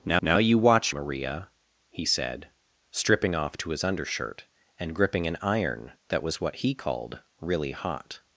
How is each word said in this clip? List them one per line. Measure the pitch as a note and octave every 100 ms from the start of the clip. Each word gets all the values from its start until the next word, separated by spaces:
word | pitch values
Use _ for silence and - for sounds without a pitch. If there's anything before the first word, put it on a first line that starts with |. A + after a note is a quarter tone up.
"Now | - E2+
now | D#2 F2+
you | A2+ A#2
watch | A#2 A2+ -
Maria," | C#2+ D2 C2+ C2 C#2+ G2 _ _ _ _
he | - D#2
said, | - B1+ B1 - _ _ _ _
stripping | - - G#2+ G2 E2
off | D2+ -
to | E2
his | D#2
undershirt | F#2 F#2 D2 - A1+ - - _ _ -
and | E2+
gripping | D#2+ G2 F#2 E2
an | E2
iron | G2+ A2 E2 A1+ A1+ - _
that | D#2
was | D#2+ -
what | D#2+ -
he | B2+
called | C3+ - B1 A#1 B1 _ _
"really | E2 F2 C#2+
hot." | C2+ F#2 D2 - - _